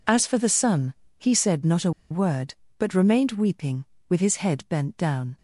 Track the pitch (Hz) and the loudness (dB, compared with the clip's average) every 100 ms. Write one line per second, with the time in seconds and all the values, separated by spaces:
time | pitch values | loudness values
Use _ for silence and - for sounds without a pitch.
0 | - 240 - 240 226 - 247 165 131 - | 2 0 2 0 0 0 0 0 -2 -8
1 | - _ 254 240 208 160 160 170 180 160 | -20 _ 0 2 2 0 2 2 0 -4
2 | _ 165 190 135 131 - - _ 214 185 | _ -2 -2 -2 -6 -12 -20 _ -2 2
3 | 196 233 269 208 208 - 143 131 - - | 4 4 2 0 -2 -2 -4 -6 -8 -20
4 | _ 175 196 - 196 139 - 160 143 - | _ 0 0 0 -2 -2 -2 -4 -4 -4
5 | 165 131 127 131 | -4 -2 -6 -8